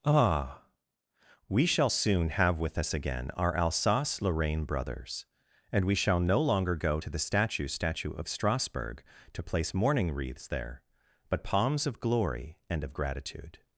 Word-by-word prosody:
Ah! 85 - +3 0.8
We 130 - +3
shall 150 -6 +4
soon 90 -8 +3
have 90 0 +3
with 80 -1 -3
us - - -1
again 65 +2 -3
our 90 -1 +1
Alsace 105 - +2
Lorraine 80 -4 0
brothers, - - -5 0.5
and 100 -3 +3
we 100 +1 +2
shall 90 -1 +3
no 90 +10 +4
longer 95 - +2
go 75 -1 0
to - - -7
the - - -5
statue 70 - +1
statue 80 +3 -2
of - - -9
Strasbourg - - -1 0.3
to - - -7
place 80 0 -2
mourning 100 - +2
wreaths 65 -3 -7
there, 60 +1 -6 0.5
but - - -1
palms 130 +10 +1
of 130 -5 -4
glory 85 - -1
and 80 -3 -3
of 75 -1 -8
gratitude. 70 -2 -6
85 Hz, 155 wpm, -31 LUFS, 75-105 Hz, 0.8 s, shall